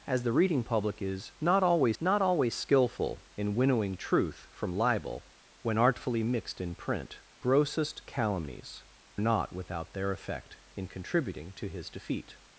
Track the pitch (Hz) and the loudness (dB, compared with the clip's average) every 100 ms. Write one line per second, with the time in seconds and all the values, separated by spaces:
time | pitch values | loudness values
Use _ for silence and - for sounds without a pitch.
0 | - 131 120 127 185 147 110 113 104 - | -2 -2 2 2 4 2 2 0 0 -2
1 | 95 95 - - 160 190 180 170 127 - | -4 -4 -8 -4 2 2 4 4 2 2
2 | 175 202 185 180 123 - - 135 123 - | 0 2 2 2 2 -2 4 4 4 0
3 | 69 - - - 104 104 135 120 101 92 | -4 -4 -12 -4 -2 2 4 4 0 -4
4 | - 170 85 - - - 98 90 120 110 | 0 2 2 -4 -18 -6 -4 0 2 0
5 | 71 62 - - - - 117 107 123 127 | -2 -8 -10 -20 -20 -6 -2 4 4 4
6 | - 117 113 123 - - 87 85 - 101 | -2 0 0 -2 -4 -6 -6 -4 -4 -4
7 | - - - - 123 139 147 - 151 - | -4 -14 -20 -4 2 4 2 0 -4 -6
8 | - - 110 95 76 53 - - - - | -8 -2 0 0 -4 -8 -14 -18 -20 -20
9 | - - 110 107 69 87 - 90 80 98 | -12 -2 2 2 0 -6 -6 -6 -6 -4
10 | 98 95 - 76 - - - - 95 95 | -4 -4 -6 -8 -10 -20 -14 -10 -8 -8
11 | 90 175 120 78 85 - 98 87 82 - | -2 -2 -2 -8 -12 -10 -8 -8 -10 -12
12 | - 110 - - - | -6 -6 -6 -20 -20